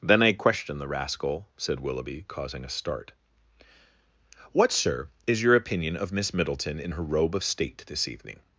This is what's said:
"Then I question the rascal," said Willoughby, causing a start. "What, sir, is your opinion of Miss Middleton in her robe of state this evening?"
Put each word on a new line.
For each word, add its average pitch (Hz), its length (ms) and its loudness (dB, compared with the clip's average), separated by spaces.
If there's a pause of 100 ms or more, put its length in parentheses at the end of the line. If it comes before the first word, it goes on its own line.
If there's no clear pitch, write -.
"Then 107 200 6
I 113 100 6
question 92 460 0
the 69 80 -6
rascal," 71 600 -4 (100)
said 73 220 -4
Willoughby, 65 480 -8
causing 69 380 -10
a 67 40 -12
start. - 420 -8 (1400)
"What, 220 200 6
sir, 69 380 -2 (180)
is 113 140 2
your 120 140 8
opinion 87 420 0
of 95 160 -4
Miss 101 200 -2
Middleton 76 460 -2
in 82 140 -6
her 80 120 -4
robe 78 300 2
of 98 100 -2
state - 460 -6
this - 220 -6
evening?" 55 320 -16 (180)